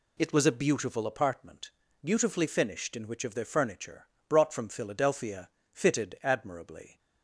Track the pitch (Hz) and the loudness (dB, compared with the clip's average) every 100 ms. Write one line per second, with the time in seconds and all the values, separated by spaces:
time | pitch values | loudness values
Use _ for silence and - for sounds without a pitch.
0 | _ - 160 151 143 120 139 135 127 117 | _ -4 2 4 4 2 0 0 0 -4
1 | 110 - 143 123 87 - - _ _ _ | -6 0 0 0 -14 -20 -20 _ _ _
2 | 143 220 220 - 156 - 127 87 - 120 | -2 2 2 2 0 2 0 -2 -8 -8
3 | 107 117 120 113 110 160 123 90 - - | -8 -6 -6 -6 0 2 0 -2 -16 -16
4 | - _ _ 156 156 - 107 - 107 104 | -20 _ _ 4 6 0 -8 -8 -8 2
5 | 139 139 113 95 90 _ _ - 190 123 | 2 2 -6 -8 -14 _ _ 2 2 2
6 | 95 - 139 131 - 85 82 80 - _ | -4 -4 0 0 -2 -12 -12 -16 -16 _
7 | _ _ | _ _